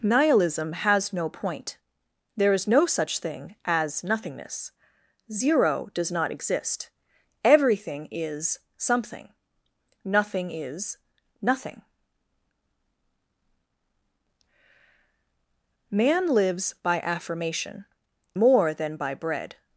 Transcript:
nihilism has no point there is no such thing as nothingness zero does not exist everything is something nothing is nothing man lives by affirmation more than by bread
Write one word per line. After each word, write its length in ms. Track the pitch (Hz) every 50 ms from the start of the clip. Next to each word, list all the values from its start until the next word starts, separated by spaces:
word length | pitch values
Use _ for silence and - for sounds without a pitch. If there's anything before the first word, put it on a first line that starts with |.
| -
nihilism 680 | 202 226 262 302 311 277 214 180 165 151 - 156 160 160
has 400 | - - 208 202 202 190 - -
no 160 | 175 165 156
point 480 | - - - 185 156 - - - - _ _ _ _ _ _ _ _ _ _ _ _
there 180 | - 196 202 196
is 140 | 185 -
no 200 | 208 220 269 349
such 320 | - - - 156 - - -
thing 360 | - 165 151 135 143 165 208 _ _
as 380 | - 170 160 160 151 - - -
nothingness 680 | 180 220 220 214 170 131 - - - - - - - _ _ _ _ _ _ _ _ _ _ _ -
zero 580 | 214 196 254 285 320 285 202 156 139 - - 202 _
does 180 | - 170 -
not 200 | 175 170 160 123
exist 580 | - - - - 185 - - - - - - - _ _ _ _ _ _ _ _ _ _ -
everything 640 | 226 294 294 285 254 214 196 - 170 143 147 151 -
is 500 | 110 170 165 156 151 147 160 - - - _ _ _
something 520 | _ - - 240 247 214 - - - - - _ _ _ _ _ _ _ _ _ _ _ _ _ _ _
nothing 480 | 196 196 208 208 208 - 190 180 180
is 460 | - 160 147 127 139 180 214 - - _ _ _ _ _ _ _ _ _
nothing 400 | - 226 262 262 - - - - _ _ _ _ _ _ _ _ _ _ _ _ _ _ _ _ _ _ _ _ _ _ _ _ _ _ _ _ _ _ _ _ _ _ _ _ _ _ _ _ _ _ _ _ _ _ _ _ _ _ _ _ _ _ _ _ _ _ _ _ _ _ _ _ _ _ _ _ _ _ _ _ _ _ _ _ _ _ _ _ _ _
man 380 | 202 202 226 269 320 359 370 339
lives 460 | 269 214 196 185 180 180 - - - _
by 180 | - 175 175 170
affirmation 840 | - - 170 170 - - 165 165 160 165 165 - - - - 196 196 _ _ _ _ _ _ _ _ _ _
more 360 | 185 220 254 269 226 170 156 156
than 220 | - 160 151 156
by 160 | 156 147 135
bread 440 | 139 - - 165 156 117 80 - - _ _ _ _